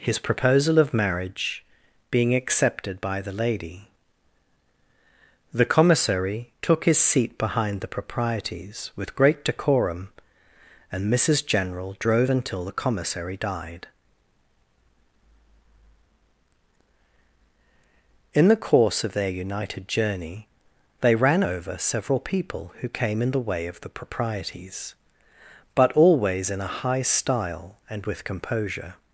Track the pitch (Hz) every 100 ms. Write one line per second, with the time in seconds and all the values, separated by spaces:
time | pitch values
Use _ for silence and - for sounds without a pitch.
0 | - 110 - - 127 139 151 160 143 113
1 | 101 87 92 - - - _ _ _ _
2 | _ 123 120 127 127 - 127 - - 95
3 | 98 98 98 98 117 107 82 90 98 _
4 | _ _ _ _ _ _ _ _ _ _
5 | _ _ _ _ _ 117 123 - 175 160
6 | - 92 95 107 120 _ - 165 - 151
7 | - 139 113 - 107 117 107 101 - -
8 | - - 120 110 - 87 95 107 - -
9 | 95 - 139 160 - - - 135 95 87
10 | 98 - _ _ _ _ - - _ 92
11 | 101 127 - 147 - 101 92 90 92 95
12 | 113 113 127 131 - 95 90 - 135 104
13 | 87 90 85 98 104 87 82 85 - _
14 | _ _ _ _ _ _ _ _ _ _
15 | _ _ _ _ _ _ _ _ - _
16 | _ _ _ _ _ _ _ _ _ _
17 | _ _ _ _ _ _ _ _ _ _
18 | _ _ _ 143 180 220 - 139 110 -
19 | 107 104 98 92 95 101 104 - 92 -
20 | 107 95 82 101 - _ _ _ _ _
21 | 123 113 131 175 135 90 87 90 - 113
22 | - 131 - 95 90 82 87 - 120 -
23 | 113 107 123 131 110 87 85 - - -
24 | - - 117 104 82 - 92 - - -
25 | _ _ _ _ - - _ - 127 151
26 | 175 151 101 92 95 98 95 - 127 131
27 | 123 - - 123 90 82 85 - - 107
28 | 98 - - 95 - 113 101 85 85 92
29 | _